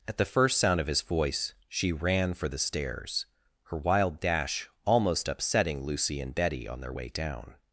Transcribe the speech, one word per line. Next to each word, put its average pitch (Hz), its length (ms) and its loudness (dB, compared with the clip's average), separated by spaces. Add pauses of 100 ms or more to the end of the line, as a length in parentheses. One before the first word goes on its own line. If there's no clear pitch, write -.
At - 100 -6
the 101 80 4
first 131 340 2
sound 92 200 4
of 73 80 0
his 76 140 0
voice 78 520 -2 (160)
she - 220 0
ran 90 420 2
for 80 160 -2
the 67 80 -6
stairs, - 680 -4 (400)
her 82 120 -6
wild 87 420 2
dash 82 500 -2 (160)
almost 101 420 4
upsetting 76 560 0
Lucy 71 360 -2
and 67 160 -6
Betty 71 320 0
on 62 140 -8
their 64 120 -8
way 64 180 -8
down. 67 460 -8 (180)